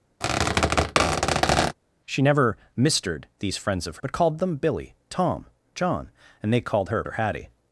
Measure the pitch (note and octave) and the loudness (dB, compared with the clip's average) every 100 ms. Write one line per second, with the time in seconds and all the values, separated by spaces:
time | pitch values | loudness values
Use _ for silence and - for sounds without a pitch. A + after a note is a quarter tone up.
0 | _ _ - - - - - - - - | _ _ -4 -2 0 0 2 0 0 0
1 | - - - - - - - - _ _ | 0 0 0 2 2 2 0 -4 _ _
2 | - - C3+ D3 A#2+ - _ - C#3 - | -6 2 4 6 2 0 _ 2 2 2
3 | F#2 D2+ - _ G2+ - - F#2 E2 D#2+ | -2 -6 -8 _ -6 -2 -2 -2 -4 -8
4 | - - E3 D#3 F#3 D3 D#3+ G2 C2 _ | -8 0 0 2 -2 0 0 -2 -6 _
5 | _ - F3 D#2+ - _ _ - F3+ G2+ | _ -2 0 -2 -8 _ _ -4 -2 -2
6 | C2+ _ - _ G#2+ A#2+ - G#2+ F#2 G#2+ | -6 _ -20 _ 0 0 2 -2 0 -2
7 | - - A2 C#2+ - _ _ | -2 -2 -2 -4 -10 _ _